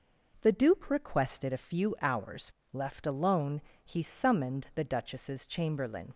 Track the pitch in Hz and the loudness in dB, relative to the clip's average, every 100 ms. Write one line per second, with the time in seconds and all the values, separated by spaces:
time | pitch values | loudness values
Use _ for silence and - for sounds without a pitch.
0 | _ _ _ - 220 196 285 392 - 285 | _ _ _ 2 2 6 6 6 2 -4
1 | - 147 131 - 135 127 - 170 208 - | 0 0 0 -2 -4 -4 -4 0 0 0
2 | 139 120 101 - - _ _ 131 135 - | 0 0 -4 -12 -12 _ _ -6 -6 -4
3 | 151 135 180 185 143 147 - _ - 175 | -4 0 2 2 0 -4 -8 _ -6 -4
4 | 156 - 262 208 127 135 - - 147 123 | -4 0 2 4 0 -6 -6 -6 -2 -4
5 | - 135 - 135 - - 160 147 123 101 | -4 -10 -8 -8 -6 -4 -2 -2 -4 -6
6 | 85 | -10